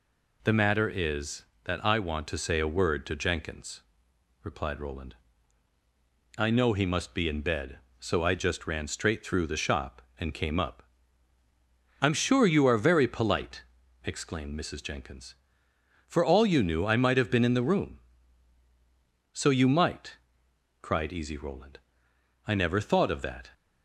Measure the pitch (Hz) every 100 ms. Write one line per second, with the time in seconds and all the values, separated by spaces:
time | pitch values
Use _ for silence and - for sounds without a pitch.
0 | _ _ _ _ - 110 104 104 110 98
1 | 80 73 71 - _ _ - 87 107 110
2 | 87 78 76 82 - 80 78 82 87 73
3 | - 76 92 85 - - - - _ _
4 | _ _ _ _ 101 - 78 71 71 67
5 | 65 - _ _ _ _ _ _ _ _
6 | _ _ _ - 110 117 123 101 92 90
7 | - - 82 76 78 78 67 - _ _
8 | - 92 85 92 90 82 - 78 76 -
9 | 110 110 - 95 78 78 - 92 65 -
10 | _ - 82 - 78 78 76 - _ _
11 | _ _ _ _ _ _ _ _ _ _
12 | 143 156 - 269 214 151 135 113 131 175
13 | 123 - 110 82 64 - - _ _ _
14 | - - - 85 73 76 73 76 - 71
15 | - 65 - - _ _ _ _ _ _
16 | _ 170 147 190 226 156 90 80 104 113
17 | 127 131 123 123 120 123 123 196 - -
18 | _ _ _ _ _ _ _ _ _ _
19 | _ _ _ - 147 131 131 151 170 131
20 | - - _ _ _ _ _ _ - 87
21 | 76 87 76 71 71 65 67 - _ _
22 | _ _ _ _ - 101 87 98 - 190
23 | 151 73 69 65 - _ _ _